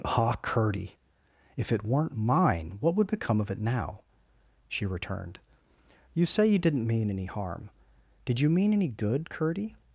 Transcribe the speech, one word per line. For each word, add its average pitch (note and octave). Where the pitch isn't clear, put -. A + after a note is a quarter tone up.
'Ah, A#2
Curdie! G2+
If A#2
it G#2
weren't C3+
mine, A2
what E3
would G#3
become A2
of G2+
it G2
now?' G#2+
she -
returned. F#2
'You E3+
say G#3+
you G#3
didn't D3+
mean A2+
any F#2+
harm: F#2+
did A#2+
you D3
mean G3
any G3+
good, A#2
Curdie?' F#3